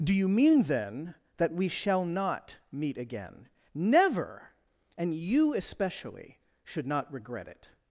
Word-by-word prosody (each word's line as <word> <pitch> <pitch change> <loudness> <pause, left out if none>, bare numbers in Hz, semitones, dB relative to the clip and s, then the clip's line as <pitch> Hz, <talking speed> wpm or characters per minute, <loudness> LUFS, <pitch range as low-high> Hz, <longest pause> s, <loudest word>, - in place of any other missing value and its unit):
"Do 195 +6 +3
you 195 -1 +2
mean 270 +8 +6
then 135 - -4 0.2
that 165 -1 +1
we 185 +2 0
shall 185 +1 0
not 185 +2 -4
meet 140 0 -5
again?" 120 -7 -11 0.2
"Never! 265 - +2 0.5
And 170 -1 -2
you, 255 - +2
especially, 190 0 -6 0.2
should 155 -6 -7
not 145 0 -3
regret 120 -2 -10
it." - - -20
175 Hz, 135 wpm, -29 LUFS, 140-195 Hz, 0.5 s, mean